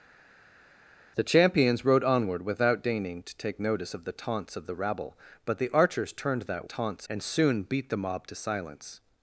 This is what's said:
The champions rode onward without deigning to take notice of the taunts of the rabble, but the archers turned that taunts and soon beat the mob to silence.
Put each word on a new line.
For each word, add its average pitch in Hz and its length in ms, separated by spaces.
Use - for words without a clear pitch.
The 113 80
champions 147 600
rode 131 180
onward 110 400
without 110 400
deigning 95 400
to - 140
take - 220
notice 104 360
of 78 100
the - 80
taunts 107 440
of 78 100
the 92 80
rabble, 90 420
but 110 140
the 123 100
archers 147 420
turned 127 320
that 92 240
taunts 110 440
and 107 140
soon 131 400
beat 131 280
the 110 60
mob 92 320
to - 60
silence. 87 680